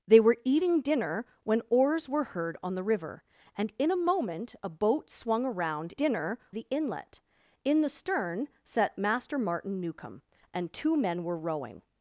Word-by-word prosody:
They 225 +3 +12
were 225 +1 +6
eating 320 +5 +4
dinner 280 -5 0 0.2
when 220 +1 +2
oars 275 +5 +4
were 300 +2 +1
heard 165 -8 -5
on 180 +1 -3
the 185 - -4
river, 205 -7 -2 0.3
and 210 +1 -2
in 290 +6 +2
a - - +2
moment 340 - -1
a 195 - -4
boat 210 - 0
swung 230 +1 +1
around 170 -8 -3
dinner 250 -5 0 0.2
the 225 +1 -8
inlet. 290 +3 -4 0.4
In 300 +3 +4
the 295 - +1
stern 265 - 0 0.2
sat 210 -4 +2
Master 230 +8 0
Martin 195 -3 -2
Newcombe, 165 -5 -9 0.3
and 175 -1 -5
two 315 +1 +2
men 175 - 0
were 170 0 -3
rowing. 155 -6 -6
225 Hz, 170 wpm, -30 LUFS, 175-285 Hz, 0.4 s, They